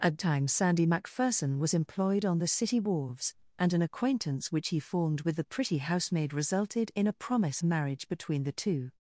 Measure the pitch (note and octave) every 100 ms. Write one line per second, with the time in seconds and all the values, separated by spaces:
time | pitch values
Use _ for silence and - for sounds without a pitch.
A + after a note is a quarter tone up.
0 | F3 D#3 F3+ C#3+ C#3 - F#3 E3+ E3 E3+
1 | - - B3+ A#3 C#3 C#3 D#3 E3+ D#3 -
2 | F#3+ G3+ G3+ E3+ E3+ - A3+ A#3+ G#3 E3+
3 | C3+ B2+ - - - - F3+ F3 E3+ -
4 | B3+ B3+ D3+ C3+ - D#3+ - D#3+ - F3+
5 | E3 D3 D#3+ D#3 D#3 - C4 D3+ C#3+ F3
6 | - E3+ D3+ C#3+ D3+ F#3+ G#3 A#3 A3+ -
7 | G#3 - - B3 E3+ - E3+ E3 C#3+ C3+
8 | - E3+ - C#3+ C#3 - G#3 D3+ B2+ _
9 | _